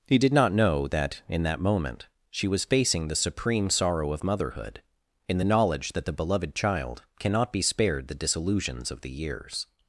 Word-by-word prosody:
He 135 - +7
did 135 +2 +4
not 140 -7 +6
know 90 -11 +3
that, 70 -3 -3
in 85 0 -2
that 80 0 -1
moment, 90 -9 -1 0.2
she 100 - -2
was 95 -1 0
facing 125 -12 +3
the 80 - -5
supreme 105 +6 0
sorrow 85 -5 +2
of 75 - -8
motherhood 100 +1 -4 0.5
in 90 - 0
the 90 - +1
knowledge 100 - +2
that - - -5
the - - -3
beloved 85 -3 -3
child 80 - -2 0.2
cannot 115 +4 0
be 100 - -2
spared 70 -6 +1
the - - -8
disillusions 80 -8 -1
of - - -11
the 65 - -10
years. 75 +2 -7
90 Hz, 190 wpm, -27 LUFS, 75-105 Hz, 0.5 s, He